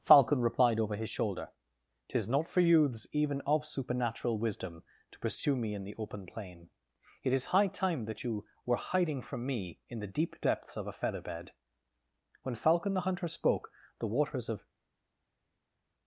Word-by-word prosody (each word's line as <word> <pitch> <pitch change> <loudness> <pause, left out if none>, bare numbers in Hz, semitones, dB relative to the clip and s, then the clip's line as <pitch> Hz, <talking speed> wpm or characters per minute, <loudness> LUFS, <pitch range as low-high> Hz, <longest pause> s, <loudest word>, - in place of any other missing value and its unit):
Falcon 140 -1 +8
replied 120 -1 +4
over 105 -1 +1
his 110 +1 -3
shoulder, 100 -6 -2 0.6
"'Tis 115 -5 0
not 140 +7 +1
for - - +1
youths 155 -10 +5
even 150 -2 +1
of 150 +2 +2
supernatural 125 -5 -1
wisdom 95 -6 -3 0.3
to - - -17
pursue 145 - +1
me 110 -4 -2
in 100 - -5
the 100 +2 -8
open 105 -3 -6
plain. 90 -4 -10 0.5
It 130 - +2
is 130 0 +2
high 200 +2 +5
time 175 - -1
that 110 -1 -5
you 110 -4 -2 0.2
were 120 -1 +3
hiding 165 -7 0
from 120 0 -5
me 105 -11 -3
in 120 - -6
the 105 - -4
deep 155 - -2
depths - - 0
of - - -4
a - - -7
feather - - -2
bed." - - -7 0.9
When 130 -3 -3
Falcon 170 - +3
the 185 - +1
Hunter 180 -1 -1
spoke, 170 - 0 0.3
the 115 - -1
waters 130 +1 0
of 110 -3 -4
125 Hz, 170 wpm, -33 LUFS, 110-150 Hz, 0.9 s, Falcon